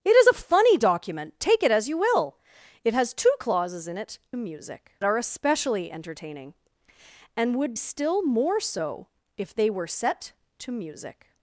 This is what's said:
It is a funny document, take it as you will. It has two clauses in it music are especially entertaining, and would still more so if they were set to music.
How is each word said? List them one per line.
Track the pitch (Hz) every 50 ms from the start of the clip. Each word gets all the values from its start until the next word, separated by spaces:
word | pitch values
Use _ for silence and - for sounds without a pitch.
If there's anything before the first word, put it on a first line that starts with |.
| _
It | 381 453
is | 508 466
a | 494 - - -
funny | _ 330 381 440 494 415
document, | 240 226 190 175 170 - - 160 156 151 156 _ _
take | - 359 453 440 370
it | 247
as | 220 214 214 262
you | 311
will. | 330 381 466 480 208 156 139 _ _ _ _ _ - - - _ _ _
It | 233 214
has | 262 247 233 -
two | - - 480 571 -
clauses | - 240 190 180 175 180 180 175 160
in | 170 170
it | 190 220 - - _ _ _ -
music | 247 233 180 156 147 139 - - - _ _ _ _ 196
are | 202 214
especially | 233 240 - - - - 285 302 - - 285 226 196 175 160
entertaining, | - 165 156 170 160 - 160 156 151 143 131 139 - _ _ _ _ _ _ _ _ _ - - - - - _ _
and | - 233 240 240
would | 262 285 269 226
still | 220 - - - - 285 311 359 403 381
more | 294 240 220 269 330 403 427
so | - - - 185 160 147 110 - - _ _ _ _ _ _
if | - 180 - -
they | - 214 220
were | 202 185 170
set | 170 - - 233 247 - _ - - _ _ _ _ _ _
to | - -
music. | 247 233 180 156 147 135 127 127 - _ _ _ _ _